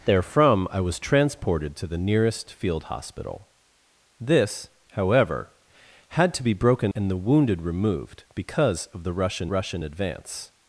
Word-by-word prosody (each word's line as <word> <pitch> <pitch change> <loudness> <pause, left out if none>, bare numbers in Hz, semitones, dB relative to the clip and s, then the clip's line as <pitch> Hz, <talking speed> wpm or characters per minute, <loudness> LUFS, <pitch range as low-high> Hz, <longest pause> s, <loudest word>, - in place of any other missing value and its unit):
Therefrom 100 +1 +4
I 95 - -2
was 90 -1 -2
transported 105 - +1
to 95 - -8
the 85 0 -6
nearest 110 +4 0
field 85 -8 -4
hospital. - - -11 0.7
This, - - +1 0.2
however, - - +2 0.6
had 175 +2 +3
to 135 - -3
be 115 -2 +2
broken 120 0 +2
and 100 -2 -2
the 95 - -1
wounded 110 - +3
removed 90 +5 -3
because - - -1
of 85 - -15
the 90 - -3
Russian 95 -1 -3
Russian 95 -1 -3
advance. 80 +5 -7
95 Hz, 140 wpm, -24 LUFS, 90-115 Hz, 0.7 s, Therefrom